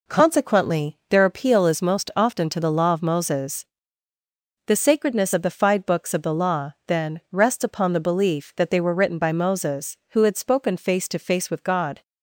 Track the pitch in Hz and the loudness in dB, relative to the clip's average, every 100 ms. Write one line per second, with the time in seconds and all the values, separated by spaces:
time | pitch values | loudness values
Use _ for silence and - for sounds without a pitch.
0 | _ - 320 311 - 202 160 160 147 - | _ 4 4 4 2 0 2 -2 -2 -8
1 | _ 196 190 - 262 220 175 156 180 196 | _ 4 4 2 2 4 4 2 0 -2
2 | - - 226 - 160 170 160 156 170 165 | -2 0 0 0 -4 -2 -2 2 0 0
3 | 165 170 170 143 135 - - _ _ _ | 0 -2 -2 -4 -4 -10 -14 _ _ _
4 | _ _ _ _ _ _ - 208 - 302 | _ _ _ _ _ _ -2 2 4 2
5 | 294 233 190 180 175 - 202 208 - 175 | 0 -2 0 0 -2 0 2 2 0 -4
6 | - 165 160 156 180 156 143 _ - 165 | -2 -4 -2 -2 -2 -2 -6 _ -4 -4
7 | 156 160 _ 180 233 - 240 - 185 175 | -4 -8 _ 0 0 0 -6 -2 0 0
8 | 165 175 196 147 - - 175 180 175 170 | 0 0 0 -2 -6 -4 0 0 0 0
9 | 190 170 165 165 180 190 151 139 - - | 0 0 -2 0 -2 -2 -4 -6 -10 -16
10 | _ 226 214 190 - 262 214 185 - 185 | _ 2 2 0 -2 -2 0 -4 -2 -2
11 | - 170 - 180 - 160 - 180 156 139 | -4 -8 -2 -4 -2 -6 -4 -2 -4 -8
12 | _ _ | _ _